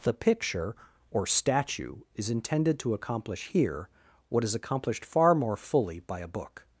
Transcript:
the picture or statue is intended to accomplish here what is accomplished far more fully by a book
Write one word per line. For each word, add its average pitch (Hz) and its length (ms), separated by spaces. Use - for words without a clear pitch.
the 117 120
picture 107 600
or 98 160
statue 131 680
is 107 160
intended 156 480
to 113 160
accomplish 110 540
here 90 400
what 117 140
is 107 120
accomplished 127 500
far 165 300
more 117 220
fully 90 420
by 90 220
a 85 60
book - 380